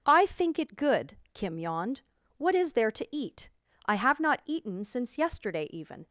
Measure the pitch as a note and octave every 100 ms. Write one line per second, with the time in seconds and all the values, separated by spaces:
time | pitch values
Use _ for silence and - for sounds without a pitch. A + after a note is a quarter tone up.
0 | - D#4 G4 - F4 D#4+ D#4 - C#4+ G#3+
1 | C3+ - _ - F#3+ E3 E3 E3 G3 C4+
2 | _ _ _ _ D#4+ F#4 F4 A#3 A3 -
3 | - D4 A#3 - - _ _ _ - G#3
4 | B3 D4 D#4 C#4 - D#4+ A3 F#3 G#3 B3
5 | B3 - E4 - G#3 E3 D3+ E3 D3+ -
6 | D#3